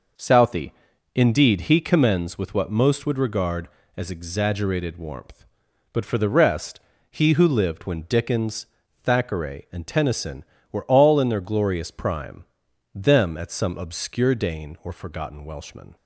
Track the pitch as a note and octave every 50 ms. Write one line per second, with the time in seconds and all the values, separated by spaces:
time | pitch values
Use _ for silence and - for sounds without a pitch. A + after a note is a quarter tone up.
0 | _ _ _ _ - - C3+ B2 A#2+ - - E2+ C#2+ C2+ _ _ _ _ _ _
1 | _ _ _ - B2 A#2+ A2 C#3 D3 B2 G#2 E2+ D#2+ - D3+ E3+ D#3+ - F3+ E3
2 | C3 A2+ G2 F2+ E2+ E2+ - - F#2+ - - G#2 F2 - G#2+ A2 B2+ C#3+ C#3 -
3 | - D3 C#3+ C3 C3+ A#2 G#2 G#2 F#2 F2 F2 E2+ E2+ - _ _ _ _ _ -
4 | F#2 F2 F#2 E2+ E2+ E2+ F2 G#2 G#2 G#2 G#2 G2 G#2 F#2+ F#2 F2+ F2 E2+ D#2+ F2
5 | E2 D#2 C#2 A#1+ - - - _ _ _ _ _ _ _ _ _ _ _ _ A#2+
6 | G#2+ - - A2 G#2+ G2+ A2 D#3+ D#3+ A2+ D#2+ - - - - - _ _ _ _
7 | _ _ _ - D#3 D#3 D#3 C3 F3 E3 C#3 A2+ F#2+ E2+ E2 - - G2+ F2 E2
8 | D#2+ - - A#2 A#2+ - B2 A2+ A2+ A2 - - - _ _ _ _ _ _ _
9 | _ - B2 B2+ B2 - G#2+ F2 D#2 C#2+ C#2 - - _ - F2 E2 - - D#3
10 | D3+ C3+ A2 - - D#2+ C#2 C2 - _ _ _ _ _ - G#2 - - C3 C3
11 | D3 D3+ D#3 D3 C3 B2 A2+ G2+ F2+ F#2+ G#2+ G#2+ G#2 G2 F#2 E2+ D#2+ - _ -
12 | - G#2 E2+ D2+ C2+ G#1 G1+ - - _ _ _ _ _ _ _ _ _ _ G2+
13 | G2 C#3 C#3+ C3 G2+ E2+ D#2+ D#2+ F2 - - - A2 F2+ F2+ E2+ F2+ D#2+ E2 -
14 | - - - A#2+ B2 C3 C3 A2 G#2+ F2 D#2+ D#2+ D#2 D2 F2 - _ F2 F2 -
15 | - E2 D#2 E2+ D#2 C#2 D2 D2 C#2+ D2 D#2 C#2+ - - - G1+ G1+ G1+ - _
16 | _